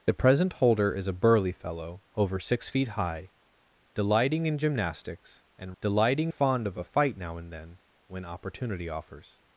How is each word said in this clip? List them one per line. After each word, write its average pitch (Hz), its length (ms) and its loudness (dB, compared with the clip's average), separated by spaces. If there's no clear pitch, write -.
The - 60 2
present 143 400 4
holder 107 400 4
is 95 140 -4
a 95 60 -2
burly 101 380 4
fellow 85 520 -8
over 95 240 2
six - 300 -2
feet 135 200 0
high, 90 420 -4
delighting 123 540 2
in 151 100 0
gymnastics, 107 840 -4
and 92 220 -10
delighting 123 540 2
fond 131 400 0
of 92 100 -4
a 90 60 -8
fight 143 360 -2
now 85 200 -8
and 85 140 -12
then 82 300 -14
when 92 180 -10
opportunity 87 640 -6
offers. 78 520 -12